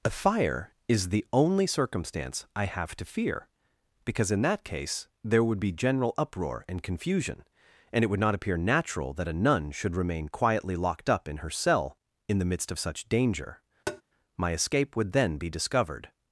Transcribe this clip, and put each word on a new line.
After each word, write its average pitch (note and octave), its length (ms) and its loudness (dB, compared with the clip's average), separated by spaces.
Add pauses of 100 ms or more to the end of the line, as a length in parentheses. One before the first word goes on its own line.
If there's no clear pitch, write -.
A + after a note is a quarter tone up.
A - 60 0
fire C#3 640 0 (140)
is G2 220 2
the G#2 220 2
only F3+ 360 4
circumstance E2 880 -4
I G#2 100 0
have F2+ 300 -6
to F#2 100 -8
fear, - 440 -4 (540)
because A2 280 0
in G2+ 100 4
that F#3 220 0
case - 440 -6 (160)
there A2+ 200 4
would A2+ 160 2
be G2 120 0
general B2+ 460 0
uproar E2+ 500 -4
and F2+ 140 -4
confusion, C3+ 640 -2 (500)
and A2+ 100 4
it A2+ 40 4
would G2 120 0
not G#2+ 140 4
appear F#2+ 240 0
natural F2 560 0
that D#2+ 140 -4
a D#2+ 120 -2
nun G2 300 4
should E2+ 260 -4
remain E2+ 320 0
quietly A2 480 0
locked F2 320 -2
up - 200 2
in D2+ 100 -6
her D#2+ 140 -8
cell G#2+ 440 0 (320)
in G2+ 120 2
the F2+ 100 2
midst F2+ 220 -2
of E2+ 80 -6
such - 320 -8
danger; G#2+ 500 0 (760)
my F2 160 0
escape C#3 460 0
would G#2 160 0
then G2 240 2
be E2+ 100 -4
discovered. D#2+ 640 -4 (200)